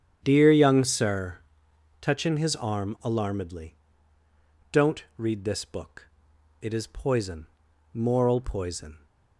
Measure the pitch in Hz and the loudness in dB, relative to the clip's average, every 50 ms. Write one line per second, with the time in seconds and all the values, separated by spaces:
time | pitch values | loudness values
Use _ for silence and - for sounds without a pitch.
0 | _ _ _ _ - 131 139 147 151 151 156 151 147 139 135 135 131 127 - - | _ _ _ _ 0 2 4 8 8 8 8 8 6 6 6 4 2 0 0 0
1 | 117 104 101 95 92 90 87 - _ _ _ _ _ _ _ _ _ _ _ _ | 0 0 0 -4 -6 -8 -12 -16 _ _ _ _ _ _ _ _ _ _ _ _
2 | - - 139 - - 170 160 147 160 156 - - - 110 104 101 98 101 110 _ | -2 -2 -2 0 0 -2 -2 0 -2 -4 -4 -4 -4 -4 -4 -4 -4 -6 -8 _
3 | - 120 113 113 104 98 101 101 92 85 90 82 80 80 _ _ _ _ _ _ | -6 -4 -2 -2 -2 -2 -4 -6 -6 -8 -12 -14 -16 -16 _ _ _ _ _ _
4 | _ _ _ _ _ _ _ _ _ _ _ _ _ _ - 151 143 151 156 - | _ _ _ _ _ _ _ _ _ _ _ _ _ _ 2 2 2 2 0 -4
5 | - _ _ - 113 113 113 101 95 104 98 - - _ - 95 80 _ _ - | -14 _ _ -6 -4 -4 -4 -2 -4 -6 -4 -6 -8 _ -12 -12 -12 _ _ -20
6 | - _ _ _ _ _ _ _ _ _ _ _ - 110 107 113 107 - - - | -20 _ _ _ _ _ _ _ _ _ _ _ -8 -6 -6 -6 -6 -8 -14 -6
7 | - 143 131 117 101 95 85 78 80 _ _ _ _ _ _ _ _ _ - 117 | -4 -2 -2 -2 -2 -4 -10 -14 -16 _ _ _ _ _ _ _ _ _ -8 -4
8 | 113 120 123 127 123 123 123 123 127 - - 101 90 87 82 - - 78 78 - | -2 0 0 2 2 2 0 0 -2 -6 -6 -6 -6 -6 -8 -10 -12 -16 -20 -20
9 | _ _ _ _ _ _ _ | _ _ _ _ _ _ _